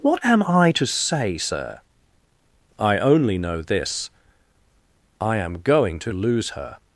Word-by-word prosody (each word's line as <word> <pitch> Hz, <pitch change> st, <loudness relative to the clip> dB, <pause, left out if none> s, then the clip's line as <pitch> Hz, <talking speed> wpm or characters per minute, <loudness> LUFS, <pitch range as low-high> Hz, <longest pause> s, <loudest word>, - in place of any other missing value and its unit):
"What 295 Hz, +1 st, +1 dB
am 230 Hz, -3 st, +5 dB
I 175 Hz, -2 st, +5 dB
to 140 Hz, -, +1 dB
say, 120 Hz, -, -1 dB
sir? -, -, -5 dB, 1.0 s
I 105 Hz, -1 st, +2 dB
only 135 Hz, -6 st, +3 dB
know 85 Hz, -2 st, -5 dB
this; 60 Hz, -5 st, -3 dB, 1.1 s
I 110 Hz, +1 st, -1 dB
am 85 Hz, -4 st, -6 dB
going 120 Hz, -, +2 dB
to -, -, -7 dB
lose 110 Hz, +4 st, -2 dB
her." -, -, -12 dB
110 Hz, 140 wpm, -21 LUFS, -, 1.1 s, am